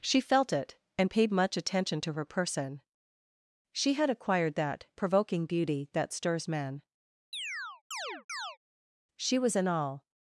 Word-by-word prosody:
She 265 - +5
felt 265 -1 +4
it, 140 -4 -2 0.2
and 190 0 +4
paid 220 +1 +4
much 190 0 +3
attention 185 -1 0
to 160 -1 -3
her 155 -1 -4
person. 145 -6 -2 0.9
She 280 0 +3
had 300 0 +2
acquired 180 - +1
that 150 -4 -2
provoking 195 -3 +2
beauty 155 -4 -1
that 160 -2 -1
stirs 165 -2 -1
men. 145 -3 -4 2.4
She 255 0 +2
was 240 -4 +3
in 190 -1 +3
all 140 -5 -1
175 Hz, 135 wpm, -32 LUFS, 150-200 Hz, 2.4 s, She